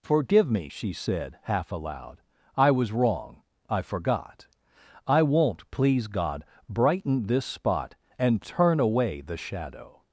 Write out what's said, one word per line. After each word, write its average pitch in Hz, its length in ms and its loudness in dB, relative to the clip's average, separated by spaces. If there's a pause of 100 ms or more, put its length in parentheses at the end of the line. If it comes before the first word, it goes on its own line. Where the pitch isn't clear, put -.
"Forgive 156 460 2
me," 90 200 0
she 95 260 -6
said, 80 500 -4
half 101 280 -4
aloud. 78 500 -10 (360)
"I 139 140 6
was 127 200 2
wrong. 110 520 -2 (260)
I 101 120 0
forgot. - 640 -4 (600)
I 151 160 4
won't, 143 480 0
please 131 360 2
God, 85 380 -4 (240)
brighten 135 540 0
this 120 220 0
spot 80 500 -4 (220)
and 120 240 2
turn 170 380 2
away 110 420 0
the 78 160 -6
Shadow!" 67 640 -10 (100)